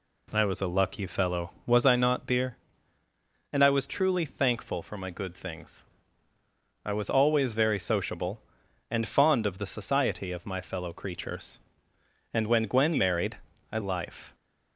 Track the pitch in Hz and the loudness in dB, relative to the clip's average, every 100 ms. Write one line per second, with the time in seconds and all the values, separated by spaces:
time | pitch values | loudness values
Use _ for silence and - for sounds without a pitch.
0 | _ _ - 107 107 95 92 92 95 - | _ _ -4 0 2 0 0 2 0 0
1 | 95 - 90 87 85 - - 120 131 123 | -4 0 0 0 -4 -10 2 4 6 4
2 | 123 127 - 127 127 - _ _ _ _ | 2 0 -2 -2 -2 -8 _ _ _ _
3 | _ _ _ _ _ 143 139 139 - - | _ _ _ _ _ 4 4 4 -2 -2
4 | 190 180 160 - 131 117 - 90 - 101 | 0 0 -4 0 0 0 -4 -6 -6 -8
5 | 92 87 95 87 90 80 - - - _ | -8 -6 -8 -6 -10 -10 -12 -14 -16 _
6 | _ _ _ _ _ _ _ _ 107 104 | _ _ _ _ _ _ _ _ -6 -4
7 | 104 135 147 151 131 107 110 104 - 107 | 0 4 4 2 0 2 2 2 2 0
8 | - 87 90 107 _ _ _ _ _ 117 | 0 -4 -4 -6 _ _ _ _ _ -4
9 | 110 - 151 131 104 95 101 - - 139 | 0 4 4 4 0 -2 -6 -4 0 0
10 | 123 - 92 87 - 92 - 92 87 82 | 0 -2 -4 -6 -4 -8 -4 -6 -6 -6
11 | 98 87 - 92 - - _ _ _ _ | -8 -6 -6 -8 -10 -14 _ _ _ _
12 | _ _ _ 113 107 113 110 127 151 151 | _ _ _ -2 2 2 4 2 2 2
13 | 92 87 101 - - _ _ 113 98 90 | 2 2 -2 -6 -18 _ _ -6 -2 -4
14 | 85 - - _ _ _ _ | -4 -12 -18 _ _ _ _